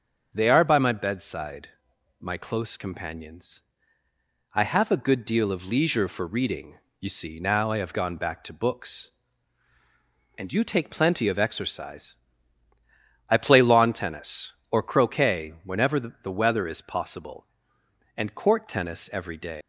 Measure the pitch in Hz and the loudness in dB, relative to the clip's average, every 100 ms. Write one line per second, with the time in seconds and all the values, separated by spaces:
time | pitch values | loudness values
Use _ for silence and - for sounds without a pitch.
0 | _ _ _ 107 110 139 160 147 127 107 | _ _ _ 0 6 6 6 4 4 2
1 | 101 98 - 82 76 73 - _ _ _ | -2 -4 -6 -8 -8 -10 -16 _ _ _
2 | _ _ 90 90 - 113 113 - 98 90 | _ _ -8 -8 -4 -4 -4 -8 -8 -8
3 | 82 80 78 85 - - _ _ _ _ | -10 -10 -14 -16 -18 -18 _ _ _ _
4 | _ _ _ _ _ 104 104 180 214 160 | _ _ _ _ _ 0 2 2 2 0
5 | 135 131 110 113 104 92 92 123 160 117 | 2 2 2 0 2 -2 -2 0 2 2
6 | 95 - 87 110 127 78 76 - _ _ | -2 -2 -4 -2 -2 -4 -8 -20 _ _
7 | 90 - 80 80 92 104 110 110 90 104 | -6 -4 -6 -4 0 0 0 -2 -4 -4
8 | 90 85 85 82 - 80 120 - - - | -4 -2 -6 -6 -14 -2 -2 -2 -6 -6
9 | - _ _ _ _ _ _ _ _ _ | -8 _ _ _ _ _ _ _ _ _
10 | _ _ _ - 98 175 226 180 - - | _ _ _ -14 -4 -2 0 0 -2 2
11 | 160 175 104 92 101 - 92 - 71 73 | 2 4 0 2 0 0 -6 -6 -8 -12
12 | - _ _ _ _ _ _ _ _ _ | -16 _ _ _ _ _ _ _ _ _
13 | _ _ _ 113 - 131 123 117 113 110 | _ _ _ 0 8 8 10 6 6 0
14 | 92 73 - - - _ _ 113 - 147 | -6 -6 -6 -6 -8 _ _ -2 0 2
15 | 120 - 131 90 78 80 92 95 135 147 | 2 2 0 0 -6 -14 -6 0 0 0
16 | 117 _ 101 95 113 113 85 80 - 90 | -4 _ -8 2 2 2 -2 -6 -6 -6
17 | 80 - 73 - _ _ _ _ _ _ | -6 -10 -12 -18 _ _ _ _ _ _
18 | _ - 107 - 202 220 - 104 85 85 | _ -6 -6 0 2 2 0 -6 -4 -6
19 | - 101 87 80 85 80 | -6 -6 -8 -10 -8 -10